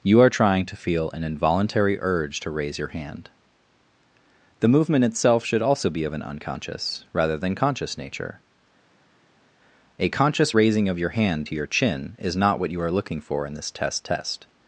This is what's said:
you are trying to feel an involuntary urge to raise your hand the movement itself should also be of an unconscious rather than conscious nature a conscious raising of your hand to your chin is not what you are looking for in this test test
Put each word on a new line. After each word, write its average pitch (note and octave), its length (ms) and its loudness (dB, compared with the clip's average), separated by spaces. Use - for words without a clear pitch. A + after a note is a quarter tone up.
you G#2 180 8
are B2+ 100 8
trying F#2+ 340 2
to F2+ 100 -12
feel E2 360 -2
an D#2+ 120 -8
involuntary F#2 760 0
urge D#2+ 380 -2
to - 100 -8
raise D2 300 -6
your D2+ 80 -4
hand - 420 -12
the A2+ 80 4
movement C#3+ 380 4
itself A#2 400 2
should A2 160 0
also A#2 300 0
be D#2 140 -4
of D2+ 80 -4
an D#2 100 -6
unconscious - 880 -10
rather D#2+ 240 2
than F#2 160 -2
conscious C3+ 460 -2
nature - 420 -12
a F#2 100 2
conscious D3 480 2
raising G#2+ 380 4
of F2+ 80 -4
your E2+ 120 -2
hand F2 360 0
to D#2 100 -8
your D2 120 -4
chin D2 500 -2
is F2 180 -4
not G2 220 2
what E2 140 -2
you F2 100 -4
are E2+ 100 -2
looking E2 300 -4
for C#2+ 240 -4
in D2 80 -10
this - 160 -10
test - 340 -6
test - 440 -6